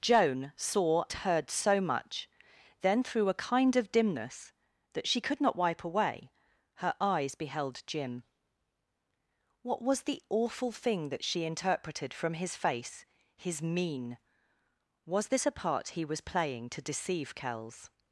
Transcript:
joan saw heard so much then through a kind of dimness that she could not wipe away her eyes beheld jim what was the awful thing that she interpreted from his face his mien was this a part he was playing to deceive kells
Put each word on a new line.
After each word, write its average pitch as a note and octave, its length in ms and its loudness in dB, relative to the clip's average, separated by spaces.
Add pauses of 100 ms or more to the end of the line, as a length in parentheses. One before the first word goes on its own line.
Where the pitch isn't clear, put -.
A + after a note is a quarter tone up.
joan C#3+ 540 4
saw E3+ 560 2
heard E3 380 0
so G3+ 320 4
much - 480 -4 (520)
then G#3 220 4
through G#3+ 260 2
a F#3 40 0
kind B3+ 420 4
of A#3 160 2
dimness F3 640 0 (400)
that - 140 -4
she - 140 0
could - 200 -2
not C4+ 140 4
wipe F3 280 0
away E3+ 480 -2 (440)
her F#3 260 -2
eyes E3+ 340 2
beheld C#3+ 500 -6
jim B2 380 -6 (1400)
what A#3+ 200 -4
was B3+ 220 2
the - 260 -4
awful A3+ 420 0
thing F#3+ 380 -2
that C3+ 140 -4
she E3+ 220 -2
interpreted D#3+ 680 -2
from E3 200 -2
his E3+ 220 -4
face - 500 -2 (300)
his E3 260 -6
mien D#3+ 560 -2 (880)
was G3 220 -2
this - 180 0
a D4 60 4
part - 380 -2
he E3 160 -4
was D3+ 160 -4
playing C3 500 -2
to - 100 -8
deceive D3+ 540 -4
kells A2+ 540 -8 (220)